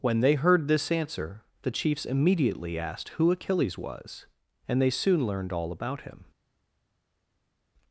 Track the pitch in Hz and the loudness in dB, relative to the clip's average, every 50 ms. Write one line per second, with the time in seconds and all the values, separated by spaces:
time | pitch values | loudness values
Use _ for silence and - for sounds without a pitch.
0 | - 123 113 113 120 139 151 135 143 175 180 175 147 143 156 151 - - 165 165 | 2 2 2 4 4 4 4 4 4 4 4 4 4 2 2 0 2 -2 -2 -2
1 | 160 - - - 80 80 95 107 _ _ _ _ - 127 117 - - 156 147 - | -2 -4 -4 -6 -6 -6 -8 -14 _ _ _ _ -4 -4 -4 0 -2 -2 -2 -2
2 | - - 131 135 143 175 190 170 143 110 - 64 85 85 85 80 82 80 85 - | -2 -2 0 2 4 4 4 4 2 0 0 -2 -6 -4 -4 -4 -4 -4 -6 -8
3 | - - - - 160 170 185 180 - - 190 180 143 92 - - 85 - 60 - | -12 -12 -2 2 2 2 2 0 -2 -2 0 0 0 0 -2 -6 -8 -8 -8 -10
4 | - - - - - _ _ _ _ _ _ _ _ - 120 131 135 131 127 - | -12 -16 -16 -18 -18 _ _ _ _ _ _ _ _ -2 2 2 4 2 2 2
5 | - 196 185 160 131 104 98 95 95 92 92 85 82 82 85 - 120 123 143 139 | 2 2 4 4 2 0 0 -2 -2 -2 -2 -2 -2 -4 -4 -6 -6 -6 -6 -8
6 | - - - - - - _ _ _ _ _ _ _ _ _ _ _ _ _ _ | -10 -14 -16 -16 -20 -20 _ _ _ _ _ _ _ _ _ _ _ _ _ _
7 | _ _ _ _ _ _ _ _ _ _ _ _ _ _ _ _ _ _ | _ _ _ _ _ _ _ _ _ _ _ _ _ _ _ _ _ _